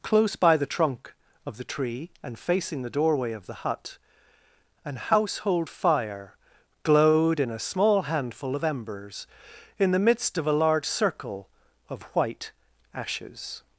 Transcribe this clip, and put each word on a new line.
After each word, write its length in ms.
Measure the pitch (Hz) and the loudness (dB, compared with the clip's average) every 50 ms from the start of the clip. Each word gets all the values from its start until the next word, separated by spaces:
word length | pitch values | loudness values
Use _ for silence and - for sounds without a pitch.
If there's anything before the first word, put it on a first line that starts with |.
| - | -2
Close 320 | - 220 214 220 208 - | 4 4 4 4 4 0
by 220 | - 185 170 160 | 4 4 6 6
the 80 | 147 139 | 4 2
trunk 480 | - - - 170 147 127 110 - - - _ _ _ _ _ _ | -4 0 0 0 0 0 -6 -12 -20 -20 _ _ _ _ _ _
of 120 | 143 107 | -12 -10
the 60 | 110 123 | -10 -10
tree, 460 | - - - 135 120 117 127 156 - _ _ | -10 -6 -4 -4 -4 -4 -6 -10 -12 _ _
and 160 | - 143 117 | -12 -12 -12
facing 440 | - - - 175 190 - - 160 139 | -8 -2 0 0 0 0 -4 -6 -6
the 80 | 123 120 | -6 -4
doorway 420 | 110 143 156 160 156 135 127 117 | -2 0 2 2 2 2 0 -2
of 160 | 110 104 90 | -4 -6 -10
the 60 | - 113 | -12 -14
hut, 440 | - - 147 117 - _ - - _ _ _ _ _ _ _ _ _ _ _ _ _ _ _ _ _ _ | -6 -4 -4 -4 -4 _ -16 -16 _ _ _ _ _ _ _ _ _ _ _ _ _ _ _ _ _ _
an 100 | 151 135 | -10 -10
household 760 | 120 - - 220 214 214 202 - - - 208 180 170 165 - | -10 0 2 2 2 2 0 -6 -4 0 0 0 0 0 -4
fire 680 | - - - 180 156 131 113 107 101 98 98 95 _ _ _ _ _ _ _ _ _ _ _ | -8 0 2 2 2 2 0 -4 -8 -10 -12 -14 _ _ _ _ _ _ _ _ _ _ _
glowed 560 | 156 151 151 156 156 156 156 160 165 165 151 | 4 6 6 6 6 6 4 4 2 2 0
in 100 | 135 117 | -2 -2
a 100 | 113 113 | -4 -8
small 420 | - - - 185 196 220 208 196 | -8 -6 0 2 4 4 4 2
handful 540 | 156 131 165 151 131 120 113 - - 131 131 | 0 0 -2 -2 -2 -4 -8 -8 -6 -6 -4
of 80 | 143 151 | -2 -2
embers 640 | 160 147 127 110 110 104 98 101 101 - - - _ - - - - - - - - _ _ | -2 -4 -4 -6 -8 -10 -10 -10 -14 -14 -16 -16 _ -20 -20 -20 -20 -20 -20 -20 -20 _ _
in 140 | 202 185 | 2 4
the 60 | 185 185 | 4 4
midst 400 | 202 226 233 233 - - - 175 | 4 4 2 2 -2 -4 -4 -2
of 80 | 147 | 0
a 60 | 156 | 0
large 340 | 147 151 160 160 156 156 - | 2 2 4 2 2 0 -2
circle 640 | - - - 220 185 - - - 123 101 98 98 _ _ _ _ _ _ _ _ _ | -4 -2 0 0 0 0 -2 -10 -8 -8 -8 -10 _ _ _ _ _ _ _ _ _
of 140 | 135 110 - - - | -12 -12 -12 -2 0
white 380 | 175 143 113 123 _ - - _ _ _ _ _ _ _ _ - | 0 0 0 -2 _ -14 -16 _ _ _ _ _ _ _ _ -12
ashes. 680 | 135 117 - - - 98 - 120 - - - - - _ _ _ | -10 -8 -8 -8 -10 -10 -14 -14 -14 -14 -14 -14 -16 _ _ _